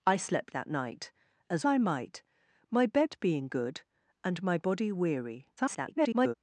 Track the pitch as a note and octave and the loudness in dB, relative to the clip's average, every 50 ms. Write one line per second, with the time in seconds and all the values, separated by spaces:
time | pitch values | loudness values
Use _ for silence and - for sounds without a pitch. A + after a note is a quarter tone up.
0 | _ F#3 F#3+ F#3+ - - F#3 - - - - C3+ - - D3+ C#3 B2+ A#2+ - - | _ 4 2 2 0 0 -2 -2 -2 -4 -8 -8 -6 -4 -4 -4 -4 -4 -8 -12
1 | - - _ _ _ _ _ _ _ _ F3+ D#3 - C#4+ C#4 C4 A#3 F#3 D#3 C3 | -16 -18 _ _ _ _ _ _ _ _ -2 0 2 2 2 4 2 2 0 -2
2 | A2+ - - - _ _ _ _ _ _ _ _ _ _ A3 A#3+ B3+ A3 - C#4+ | -4 -8 -12 -20 _ _ _ _ _ _ _ _ _ _ 2 2 2 4 4 2
3 | D#4 D#4 - _ - F#3 D#3+ C#3+ C3+ C3 - C3 A#2+ B2 D3+ - _ _ _ _ | 2 2 0 _ 0 0 2 0 -2 -2 -2 -2 -2 -2 -6 -10 _ _ _ _
4 | _ _ _ _ - F#3+ F3+ E3 F#3+ F#3 F3 E3+ - F#3 F#3+ F#3 A3+ G#3+ G3+ F3+ | _ _ _ _ -4 -4 -2 0 0 0 0 0 0 -2 -2 0 -2 -4 0 0
5 | F3+ E3+ D3+ C3 A#2+ A#2+ A2+ B2 - _ _ - C4 C4 - - C#3 - - D#4 | 0 0 0 -2 -4 -6 -10 -12 -16 _ _ -4 -4 -2 -2 -6 -8 -6 0 0
6 | D#4 - C4 A#3+ B3+ B3 A#3 _ | 0 2 4 2 2 2 2 _